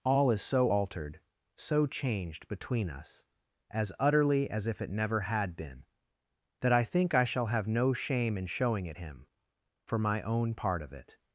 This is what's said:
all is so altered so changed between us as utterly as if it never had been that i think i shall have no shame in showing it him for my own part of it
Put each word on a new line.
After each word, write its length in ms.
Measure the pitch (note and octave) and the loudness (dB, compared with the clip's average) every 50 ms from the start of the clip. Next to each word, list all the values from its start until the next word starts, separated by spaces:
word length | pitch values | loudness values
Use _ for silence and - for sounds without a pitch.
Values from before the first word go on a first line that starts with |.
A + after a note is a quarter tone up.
| _ | _
all 280 | B2+ C3+ C#3 C#3+ C3 | 2 4 4 4 4
is 100 | A2+ G2+ | 2 2
so 300 | - - - B2+ B2+ | 0 0 2 2 4
altered 520 | A#2+ G2+ G2+ G2+ F#2+ - F2 D2+ D2 D#2+ - _ _ _ _ _ _ _ | 4 4 2 2 0 -2 -6 -6 -6 -8 -12 _ _ _ _ _ _ _
so 300 | - - - D3+ D3+ D3+ | -14 -6 0 2 2 2
changed 600 | C3+ - - - C3 A2 G2 F2+ E2+ D#2 - - | 2 0 -4 -2 -2 -2 -2 -4 -6 -8 -10 -8
between 420 | _ G#2 - - - B2+ A#2 G#2 E2 | _ -8 -8 -4 -2 0 0 0 -2
us 360 | C#2 C2+ - - - - - _ _ _ _ _ _ _ _ _ | -4 -8 -12 -14 -18 -20 -20 _ _ _ _ _ _ _ _ _
as 220 | - A2 A2 G2+ - | -2 -2 -2 -2 0
utterly 520 | - C3 C#3+ C#3+ D3+ D3 C#3+ C#3+ C#3 C#3 - | 2 2 4 6 6 4 4 2 2 0 0
as 180 | - A2 G2 | -2 -2 -2
if 120 | A2+ G#2+ - | -2 -2 -2
it 100 | - B1 | -4 -4
never 320 | F#2+ G#2+ G#2+ G#2 A2+ G#2+ | -2 -2 0 0 0 -2
had 340 | F#2 F#2 A2+ G#2+ G2+ F#2 E2 | 0 0 -2 -2 -2 -2 -4
been 300 | - E2 C#2 B1+ B1+ - _ _ _ _ _ _ _ _ _ _ _ _ _ _ _ | -8 -8 -8 -10 -14 -18 _ _ _ _ _ _ _ _ _ _ _ _ _ _ _
that 120 | - B2 | 2 2
i 120 | B2 B2 A#2+ | 4 4 2
think 300 | - - F3 F3+ F3 - | 2 0 0 2 4 2
i 100 | B2+ B2 | 2 2
shall 240 | - - C3 A#2+ | 2 0 -2 -2
have 200 | G#2 A#2 A2+ G2 | 0 0 0 0
no 260 | A2 A2 A#2 B2+ C3+ B2+ | 0 0 2 2 2 2
shame 440 | - - - C3+ B2+ A#2+ A2+ G#2+ | 0 -2 -2 0 0 0 0 0
in 80 | G2 F#2 | -2 -4
showing 400 | F2 - - C3 A#2+ A2+ G2+ F#2 | -6 -2 0 0 0 0 0 -2
it 120 | E2+ D#2 | -6 -6
him 320 | - E2+ D#2 C#2 B1+ C2+ _ _ _ _ _ _ _ _ _ _ _ _ | -8 -10 -10 -10 -14 -18 _ _ _ _ _ _ _ _ _ _ _ _
for 120 | - A#2 | -4 -2
my 240 | A2 A2 G#2+ G#2 G#2+ | 0 2 0 0 0
own 320 | - A2 A2+ A#2 A#2 A#2 A2 | 0 0 0 0 0 0 -2
part 280 | - - G2+ F2+ E2+ | -2 0 0 0 0
of 100 | D2+ C2+ | -4 -8
it 260 | C#2 C2+ - - - _ _ _ | -10 -14 -14 -16 -20 _ _ _